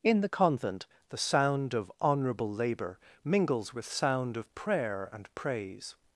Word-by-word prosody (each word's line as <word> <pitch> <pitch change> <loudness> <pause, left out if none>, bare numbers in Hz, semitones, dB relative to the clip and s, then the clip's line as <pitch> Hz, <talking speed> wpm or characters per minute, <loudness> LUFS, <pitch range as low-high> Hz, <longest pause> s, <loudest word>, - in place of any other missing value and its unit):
In 225 -2 +6
the 205 - 0
convent 135 - +2 0.2
the - - -10
sound 140 -2 +3
of 105 -5 -2
honourable 130 -7 +2
labour 115 -5 -3 0.3
mingles 145 - +2
with 120 -2 -8
sound 130 -4 0
of 115 -1 -8
prayer 110 - -1
and 105 -3 -13
praise. 110 -9 -5
125 Hz, 145 wpm, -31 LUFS, 110-145 Hz, 0.3 s, In